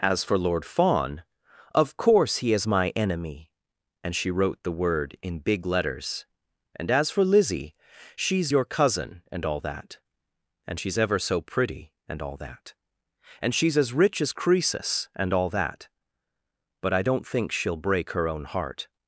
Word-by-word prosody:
As 95 Hz, -2 st, +2 dB
for 100 Hz, -, +2 dB
Lord 85 Hz, -3 st, -1 dB
Fawn, 70 Hz, +5 st, +1 dB, 0.5 s
of 155 Hz, -2 st, +3 dB
course 230 Hz, -3 st, +5 dB
he 120 Hz, -3 st, +1 dB
is 105 Hz, -2 st, +1 dB
my 95 Hz, -4 st, +2 dB
ENEMY!" 85 Hz, -7 st, -3 dB, 0.5 s
And 85 Hz, -, -4 dB
she 90 Hz, -, 0 dB
wrote 95 Hz, +1 st, 0 dB
the 90 Hz, -, -3 dB
word 85 Hz, -5 st, -1 dB
in 85 Hz, -5 st, -8 dB
big 105 Hz, -5 st, +1 dB
letters. 90 Hz, 0 st, -2 dB, 0.5 s
"And 85 Hz, -, -7 dB
as 145 Hz, +5 st, +4 dB
for 200 Hz, -, +3 dB
Lizzie, 200 Hz, +2 st, +3 dB, 0.4 s
she's 185 Hz, -6 st, 0 dB
your 140 Hz, -2 st, +4 dB
cousin, 90 Hz, -5 st, 0 dB
and 90 Hz, -, -6 dB
all 75 Hz, -1 st, -1 dB
that. -, -, -9 dB, 0.7 s
And -, -, -6 dB
she's 95 Hz, +3 st, -3 dB
ever 110 Hz, -2 st, +3 dB
so -, -, 0 dB
pretty, -, -, -3 dB
and 80 Hz, -2 st, -8 dB
all 70 Hz, 0 st, -8 dB
that. -, -, -14 dB, 0.7 s
And 120 Hz, -, 0 dB
she's 160 Hz, +1 st, +3 dB
as 135 Hz, -5 st, +3 dB
rich 185 Hz, +5 st, +4 dB
as 145 Hz, -4 st, +1 dB
Croesus, 180 Hz, -1 st, +1 dB
and 95 Hz, 0 st, -2 dB
all 90 Hz, -2 st, +2 dB
that. -, -, -3 dB, 0.9 s
But 95 Hz, 0 st, -1 dB
I 95 Hz, 0 st, +3 dB
don't 130 Hz, 0 st, 0 dB
think -, -, -2 dB
she'll 85 Hz, +3 st, -2 dB
break 90 Hz, -4 st, +1 dB
her 85 Hz, -3 st, 0 dB
own 80 Hz, -2 st, -6 dB
heart. -, -, -6 dB
95 Hz, 170 wpm, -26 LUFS, 85-130 Hz, 0.9 s, course